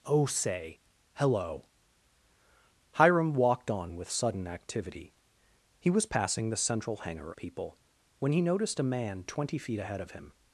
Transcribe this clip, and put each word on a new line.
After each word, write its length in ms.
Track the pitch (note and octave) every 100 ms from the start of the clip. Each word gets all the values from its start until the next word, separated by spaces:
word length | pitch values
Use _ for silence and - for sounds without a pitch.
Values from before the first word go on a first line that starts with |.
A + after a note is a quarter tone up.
Oh, 200 | - D3+
say, 540 | C#3 - A2 F2+ E2 D#2+ _ _ _
hello!" 520 | - C#3+ A2 E2+ C#2+ - _ _ _ _ _ _ _ _ _ _ _ _
Hiram 400 | - E3 F3 D#3+
walked 360 | C#3+ B2 B2 -
on 260 | G2+ E2+
with 140 | E2+ F2
sudden 380 | - A#2 G2+ F2+
activity. 680 | F2 - A2+ F2+ - - _ _ _ _ _ _ _
He 100 | F3
was 160 | G3
passing 440 | - A#2+ G2 - A2+
the 80 | A2
central 400 | - A2+ A#2 G#2+
hangar 340 | F2 D#2+ D#2
people, 420 | - F2+ - E2 - _ _ _ _
when 140 | C#3
he 80 | D#3+
noticed 380 | F3 F#3+ G#3+ -
a 40 |
man 400 | C3 B2+ A2 F#2+
twenty 360 | F2+ - C#3+ -
feet 200 | - G#2+
ahead 220 | G2 G2
of 100 | F#2
him. 220 | D#2 C#2+ _ _